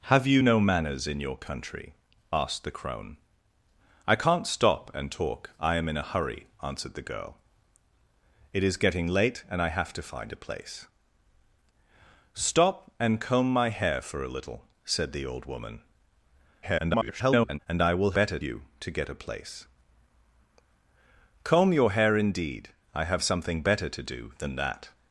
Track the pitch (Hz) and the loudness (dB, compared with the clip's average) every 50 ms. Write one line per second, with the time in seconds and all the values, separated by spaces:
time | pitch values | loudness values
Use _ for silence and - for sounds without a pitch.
0 | - - 139 135 127 135 135 135 131 123 117 110 104 98 92 85 80 73 69 67 | 4 4 4 4 6 6 6 6 6 6 6 6 6 4 4 2 0 -2 -4 -4
1 | 71 73 73 71 71 67 65 - - - 76 62 - - - - - - _ _ | -4 -4 -4 -4 -4 -6 -8 -8 -8 -10 -8 -8 -8 -12 -12 -14 -14 -16 _ _
2 | _ _ _ _ _ _ - 78 67 - - - - 76 - - - 69 60 53 | _ _ _ _ _ _ -2 -2 -2 -2 -6 -8 -8 -10 -10 -8 -8 -6 -8 -8
3 | 50 50 76 _ _ _ _ _ _ _ _ _ _ _ _ _ _ _ _ _ | -10 -14 -16 _ _ _ _ _ _ _ _ _ _ _ _ _ _ _ _ _
4 | _ - 110 - - 165 170 175 - - - - - 107 73 - - - - 71 | _ 2 2 4 4 2 2 2 0 -6 0 4 4 4 4 4 -4 -10 -8 -6
5 | 69 71 - - 87 69 58 - - - - _ - 82 85 85 82 78 78 73 | -6 -6 -4 -4 -4 -4 -4 -6 -10 -20 -10 _ 0 0 0 0 0 -2 -4 -4
6 | 69 - - 95 78 64 52 - - _ _ _ - 71 67 - - 67 - - | -6 -2 -2 -2 -2 -2 -6 -10 -14 _ _ _ -8 -8 -6 -8 -10 -10 -10 -12
7 | - - 60 50 50 - - _ _ _ _ _ _ _ _ _ _ _ _ _ | -10 -8 -8 -8 -8 -12 -14 _ _ _ _ _ _ _ _ _ _ _ _ _
8 | _ _ _ _ _ _ _ _ - _ - 98 95 95 87 - - 95 85 87 | _ _ _ _ _ _ _ _ -20 _ -2 2 2 2 2 2 2 2 2 2
9 | 85 85 90 98 107 127 127 - - - 92 90 85 82 80 95 82 - - - | -2 2 2 2 2 2 0 -4 -12 -6 -4 -2 -2 -2 -2 -4 -4 -4 -6 -10
10 | 76 - - 62 55 55 - - - - - - - - - - - _ _ _ | -10 -10 -12 -12 -10 -12 -14 -14 -10 -10 -10 -10 -10 -14 -16 -16 -18 _ _ _
11 | _ _ _ _ _ _ _ _ _ _ _ _ _ _ _ _ _ _ _ _ | _ _ _ _ _ _ _ _ _ _ _ _ _ _ _ _ _ _ _ _
12 | - - - _ _ _ _ - - - - 160 170 190 190 - - - _ _ | -20 -20 -20 _ _ _ _ -4 -4 2 4 6 6 6 4 -2 -16 -20 _ _
13 | 120 113 110 110 - - 127 127 127 127 127 120 120 113 107 101 107 85 69 64 | 2 2 2 0 0 0 2 2 2 2 2 2 2 0 0 0 0 0 0 -2
14 | - - - 71 65 64 64 65 - 62 58 57 _ _ _ _ _ - - - | -6 -6 -8 -6 -6 -6 -6 -8 -8 -10 -14 -14 _ _ _ _ _ -6 -2 -2
15 | 82 67 65 71 67 64 64 64 - 67 65 60 57 55 57 57 _ _ _ _ | -2 -4 -4 -6 -6 -6 -8 -10 -8 -10 -10 -10 -10 -12 -14 -16 _ _ _ _
16 | _ _ _ _ _ _ _ _ _ _ _ _ - - 92 80 80 85 82 - | _ _ _ _ _ _ _ _ _ _ _ _ -4 -2 0 0 2 2 2 2
17 | - - - - 123 131 135 120 113 - 76 73 _ - 85 85 85 85 87 90 | 0 -2 -4 0 2 4 4 4 4 2 -2 -10 _ -4 0 2 2 2 2 2
18 | 98 101 87 98 104 101 92 71 71 67 58 53 - - _ _ - - 76 - | 2 2 4 2 2 2 0 -4 -6 -6 -8 -10 -14 -20 _ _ -12 -8 -6 -6
19 | 73 71 69 - - - 110 - - - - - - _ _ _ _ _ _ _ | -6 -6 -8 -12 -10 -10 -10 -10 -12 -16 -18 -18 -20 _ _ _ _ _ _ _
20 | _ _ _ _ _ _ _ _ _ _ _ _ _ _ _ _ _ _ _ _ | _ _ _ _ _ _ _ _ _ _ _ _ _ _ _ _ _ _ _ _
21 | _ _ _ _ _ _ _ _ _ - 160 170 190 190 175 143 123 104 98 113 | _ _ _ _ _ _ _ _ _ 2 4 6 6 6 6 6 4 4 4 4
22 | 110 110 107 107 104 104 90 90 85 71 64 52 - - _ _ _ _ - 76 | 4 4 4 4 2 2 0 -2 -4 -4 -6 -8 -14 -18 _ _ _ _ -6 -4
23 | 80 82 92 87 - - 98 87 80 - 85 80 73 98 104 - 87 71 - - | -2 0 0 0 0 0 0 0 0 -2 -4 0 2 2 2 2 0 -6 -6 -8
24 | 64 - 65 60 58 55 - - 78 71 65 64 69 67 - - - - _ _ | -10 -10 -10 -10 -12 -14 -12 -8 -8 -8 -6 -4 -4 -4 -6 -8 -14 -20 _ _
25 | _ _ | _ _